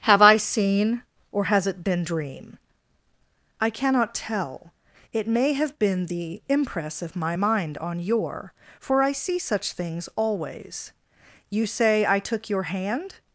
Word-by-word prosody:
"Have 205 Hz, -2 st, +7 dB
I 210 Hz, +1 st, +12 dB
seen 210 Hz, +2 st, +1 dB, 0.3 s
or 200 Hz, 0 st, 0 dB
has 200 Hz, -2 st, +3 dB
it 185 Hz, -3 st, -4 dB
been 175 Hz, -2 st, 0 dB
dream?" 160 Hz, -5 st, -6 dB, 1.0 s
"I 220 Hz, -, +3 dB
cannot 245 Hz, 0 st, +1 dB
tell. 175 Hz, -6 st, -5 dB, 0.4 s
It 220 Hz, -1 st, -2 dB
may 245 Hz, +6 st, +3 dB
have 295 Hz, +1 st, -2 dB
been 185 Hz, -4 st, +1 dB
the 175 Hz, +2 st, -6 dB
impress 185 Hz, -, -1 dB
of 170 Hz, +1 st, -8 dB
my 165 Hz, -1 st, -2 dB
mind 190 Hz, -5 st, 0 dB
on 170 Hz, +1 st, -5 dB
your, 220 Hz, +5 st, -2 dB, 0.3 s
for 270 Hz, 0 st, +2 dB
I 275 Hz, +1 st, +3 dB
see 360 Hz, +6 st, -2 dB
such 205 Hz, -, -2 dB
things 170 Hz, -1 st, -6 dB
always. 215 Hz, -8 st, -4 dB, 0.6 s
You 215 Hz, +2 st, 0 dB
say 215 Hz, -1 st, +3 dB
I 195 Hz, 0 st, +4 dB
took 225 Hz, +1 st, -5 dB
your 190 Hz, -2 st, 0 dB
hand?" 205 Hz, -, -4 dB
205 Hz, 155 wpm, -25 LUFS, 175-225 Hz, 1.0 s, I